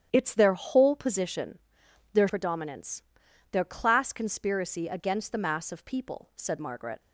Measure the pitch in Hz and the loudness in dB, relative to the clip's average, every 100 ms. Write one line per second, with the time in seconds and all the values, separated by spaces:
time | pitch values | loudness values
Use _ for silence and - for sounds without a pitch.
0 | _ 254 - - 202 180 - 262 269 285 | _ 2 2 4 4 4 2 6 6 4
1 | 262 190 180 - 104 - _ _ _ _ | -2 -2 -4 -4 -8 -12 _ _ _ _
2 | _ 208 196 196 180 165 156 131 - - | _ 2 2 0 -2 -4 -6 -8 -8 -10
3 | _ _ _ _ _ 190 180 - 220 233 | _ _ _ _ _ -2 -2 0 2 4
4 | 269 - 220 - 202 196 180 - 165 170 | 2 -6 -4 -2 -2 -2 -2 -4 -6 -4
5 | 190 202 - 226 180 156 - 165 - 262 | -2 -2 -4 -4 -2 -2 -4 -10 -6 -6
6 | - - - - - 151 147 120 117 110 | -6 -12 -12 -8 -4 -4 -4 -8 -8 -10
7 | _ | _